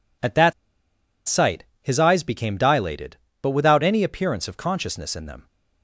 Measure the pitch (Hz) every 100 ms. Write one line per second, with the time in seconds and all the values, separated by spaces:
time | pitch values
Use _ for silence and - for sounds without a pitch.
0 | _ _ 123 156 170 - _ _ _ _
1 | _ _ - - 135 80 - _ - 131
2 | 160 185 - - 113 98 131 147 90 71
3 | 67 - _ _ 139 139 151 151 165 220
4 | 180 - 185 107 - - - 85 87 -
5 | 73 87 78 64 _ _ _ _